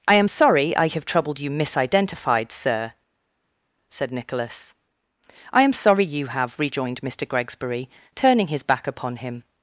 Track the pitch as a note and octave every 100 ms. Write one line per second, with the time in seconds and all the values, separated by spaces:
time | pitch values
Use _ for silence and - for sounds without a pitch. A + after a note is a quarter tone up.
0 | - G#3 G3+ - D4 D#3 D3+ - D#3+ D#3
1 | - E3+ D3 C#3 C#3+ D3 D3+ D3 C3 G3
2 | G3 - - A#2 A2+ - C3+ A2+ A2+ _
3 | _ _ _ _ _ _ _ _ _ -
4 | C3 B2+ - B2+ A#2+ - - _ _ _
5 | _ _ _ _ - B3+ C#4 C4 G#3+ G3
6 | F#3 D3 C3+ C3 B2 - C#3+ C#3 B2+ B2
7 | C3+ - - B2+ B2 - B2+ A#2+ C3 _
8 | _ - C4 A#3+ E3+ D3 - C3 - -
9 | B2+ A#2+ B2+ A#2+ _ _